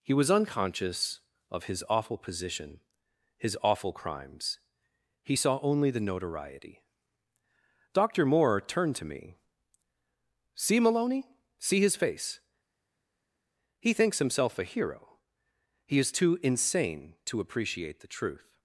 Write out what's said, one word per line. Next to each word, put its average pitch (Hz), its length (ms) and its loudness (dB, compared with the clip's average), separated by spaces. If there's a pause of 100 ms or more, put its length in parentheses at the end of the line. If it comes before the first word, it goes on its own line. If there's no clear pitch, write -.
He 135 100 0
was 143 180 4
unconscious 101 880 0 (320)
of 87 140 -6
his 90 220 -6
awful 110 300 -2
position, 87 640 -10 (560)
his 107 240 -4
awful 101 320 2
crimes. - 680 -10 (640)
He 139 120 0
saw 135 280 2
only 143 280 2
the 120 100 -4
notoriety. 85 840 -8 (1080)
Doctor 190 300 2
Moore 135 360 6
turned 165 360 -2
to - 80 -8
me. 78 320 -12 (1160)
"See - 240 2
Maloney 240 500 2 (300)
see - 220 0
his 196 160 4
face; - 440 -4 (1400)
he 226 140 0
thinks 220 260 2
himself 131 400 0
a 92 60 -2
hero - 540 -8 (680)
he 143 100 2
is 135 140 2
too 175 320 2
insane 101 720 0 (100)
to 117 140 -4
appreciate 87 600 -6
the - 60 -20
truth." - 580 -8